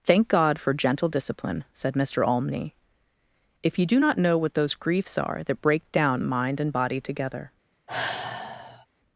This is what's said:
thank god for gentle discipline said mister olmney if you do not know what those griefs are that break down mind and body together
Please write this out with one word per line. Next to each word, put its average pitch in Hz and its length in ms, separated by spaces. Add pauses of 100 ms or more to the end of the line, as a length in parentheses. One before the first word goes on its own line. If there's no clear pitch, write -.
thank 208 260
god 156 280
for 139 160
gentle 143 360
discipline - 540 (120)
said 135 200
mister 135 280
olmney 127 480 (880)
if - 160
you 180 80
do 233 140
not 294 200
know 175 200
what 156 160
those 147 200
griefs - 440
are - 260
that - 160
break 151 320
down 139 320
mind 135 380
and 151 100
body 127 300
together 139 500 (1600)